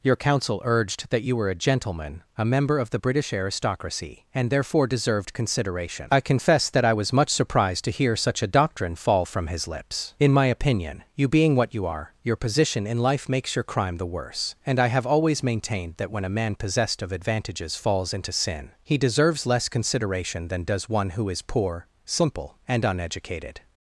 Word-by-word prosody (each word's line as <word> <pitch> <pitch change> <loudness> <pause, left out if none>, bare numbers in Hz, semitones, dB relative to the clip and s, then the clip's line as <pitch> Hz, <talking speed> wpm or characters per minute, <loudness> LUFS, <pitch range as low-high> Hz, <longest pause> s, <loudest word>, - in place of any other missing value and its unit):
Your 130 -2 +5
counsel 140 -3 0
urged 115 -5 0
that 125 -3 +2
you 125 +1 -1
were 110 -4 0
a 90 -3 -5
gentleman, 90 - -1
a 110 - -2
member 140 +5 +2
of 120 -4 -2
the - - -1
British 130 +2 0
aristocracy, 95 -1 -4
and 125 -3 0
therefore 140 +1 +2
deserved 110 -6 -1
consideration. 90 -6 -3
I 135 0 +6
confess 140 +4 +4
that 130 -4 +3
I 115 - +6
was 105 -3 -1
much 145 +4 +4
surprised 95 -8 +2
to - - -1
hear 125 -5 +1
such - - 0
a 110 - 0
doctrine 95 - +2
fall 90 +2 +2
from 85 0 -5
his 85 -1 -4
lips. - - -6
In 145 -1 +6
my 135 0 +6
opinion, 115 - 0
you 140 - +3
being 155 -1 +5
what 120 -2 +2
you 100 -4 -3
are, 80 -3 -7
your 115 -2 0
position 120 -3 +1
in 120 +1 -2
life 130 +2 +1
makes 130 -1 -1
your 120 - -1
crime 95 -6 -2
the 90 - -5
worse, 85 0 -5
and 135 -2 +1
I 125 - +6
have 125 0 0
always 150 -1 +3
maintained 105 -8 -3
that - - -5
when 105 -3 -4
a 95 +2 -4
man 110 -2 -1
possessed 110 +1 -1
of 100 - -7
advantages 95 -4 -4
falls 95 -5 -1
into 95 -3 -6
sin, - - -2
he 150 - +2
deserves 145 +3 +3
less 125 -1 +2
consideration 95 -6 -2
than 90 0 -5
does 95 +1 -3
one 105 -3 0
who 110 0 -3
is 90 - -4
poor, 85 0 -3 0.2
simple, - - -1
and 120 -2 +1
uneducated. 90 -3 -5
115 Hz, 200 wpm, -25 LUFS, 95-130 Hz, 0.2 s, I